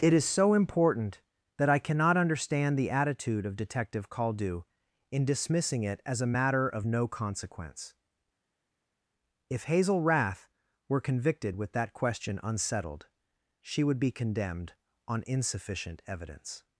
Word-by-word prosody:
It 165 +1 +7
is 160 -4 +6
so 200 +2 +5
important 165 - +2 0.4
that 145 0 +3
I 145 - +7
cannot 155 +4 +3
understand 150 -4 +2
the 130 -3 +1
attitude 125 -6 0
of 100 -1 -5
Detective 110 -1 -5
Caldew 105 -7 -3 0.5
in 135 +1 +1
dismissing 145 -2 +1
it 100 -1 -4
as 130 -2 -2
a 120 -1 +1
matter 130 +1 +3
of 110 0 -5
no 120 +1 +1
consequence. 100 - -8 1.5
If 125 - -4
Hazel 185 +4 +3
Rath 155 - +2 0.4
were 140 +1 +2
convicted 125 - -1
with 105 +2 -6
that 115 -3 -2
question 110 -6 -3
unsettled, 105 -7 -3 0.6
she 150 - -1
would 140 -4 +1
be 130 -3 +2
condemned 100 -8 -4 0.3
on 115 -1 -3
insufficient 100 -9 -3
evidence. 85 -6 -11
120 Hz, 135 wpm, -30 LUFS, 105-145 Hz, 1.5 s, It